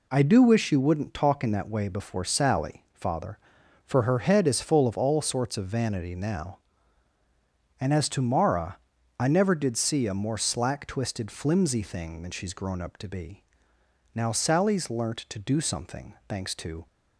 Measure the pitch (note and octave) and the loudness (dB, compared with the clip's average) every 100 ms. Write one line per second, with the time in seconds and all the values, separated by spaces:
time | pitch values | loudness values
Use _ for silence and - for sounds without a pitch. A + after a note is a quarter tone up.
0 | _ C#3 C#3+ A#3 A#3+ A3 - C#3+ C3+ D#3 | _ 2 8 8 10 6 6 2 4 2
1 | B2 - D3 C#3+ A#2+ G2+ G2 A2 G2+ G2 | -2 0 2 2 0 -2 -2 -4 -2 -4
2 | - F#2 F2 - C#3 F#2 D2+ - _ _ | -6 -6 -4 0 2 2 -2 -10 _ _
3 | F#2 E2 - - _ _ _ _ _ C3+ | -6 -4 -8 -16 _ _ _ _ _ 2
4 | A#2 B2+ - G#3 E3 A#2+ - D#3 B2+ G#2 | 4 2 4 4 4 0 2 4 4 0
5 | C3 D3+ - C3 A#2+ - F#2 A#2 A2+ G2 | 0 0 -2 -4 -4 -6 -4 -2 -2 -2
6 | F2 F2+ G#2 F#2 E2 F#2 _ _ _ _ | -6 -6 -4 -4 -8 -14 _ _ _ _
7 | _ _ _ _ _ _ _ _ C3 D3+ | _ _ _ _ _ _ _ _ 2 2
8 | D3+ - B2 C#3 G3 F2 E2+ - _ _ | 2 0 0 2 2 2 -4 -10 _ _
9 | _ - C3 E3+ G3 E3 C#3 A2+ - D3 | _ -2 2 4 4 2 0 -2 -2 0
10 | A2+ F#2+ G#2+ G#2+ - - B2 C#3+ - - | -2 -2 -4 -2 -2 0 -2 -2 -6 -6
11 | B2 - G#2+ - C#3 F3+ F3 B2 F#2+ F#2 | -6 -6 -10 -4 0 2 2 0 -4 -8
12 | E2 D#2+ F2 - F#2+ - F#2+ F2+ E2+ - | -8 -10 -10 -8 -10 -6 -6 -4 -6 -10
13 | F2+ F#2+ E2+ G2 _ _ _ _ _ _ | -10 -10 -10 -16 _ _ _ _ _ _
14 | _ A2+ A#2 G#2+ - E3 G#3 G3+ - A#2 | _ -4 -2 -2 0 2 2 -2 -2 -4
15 | A#2 A2+ - A2 G2+ D3 - E2 F#2+ D2 | -4 -6 -10 -10 -2 0 0 -6 -8 -14
16 | B1 - _ G2+ F#2 - F2 E2 - _ | -14 -20 _ -8 -6 -8 -8 -10 -14 _
17 | _ | _